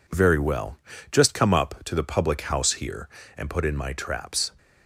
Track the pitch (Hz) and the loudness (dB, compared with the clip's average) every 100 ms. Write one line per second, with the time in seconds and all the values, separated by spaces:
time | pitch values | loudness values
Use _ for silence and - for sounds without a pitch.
0 | _ 80 92 78 73 65 50 - - - | _ 4 4 6 2 -2 -6 -12 -18 -20
1 | - - 143 - 107 85 67 - - - | 0 4 4 4 4 4 2 -6 -4 -4
2 | 73 - 80 73 - 69 - - - - | 0 0 0 -2 -2 -2 -2 -2 -8 -10
3 | - - - - 71 73 78 71 67 69 | -14 -20 -20 -12 -6 -2 -2 -2 -6 -8
4 | - 65 - - - _ _ _ | -8 -8 -6 -6 -6 _ _ _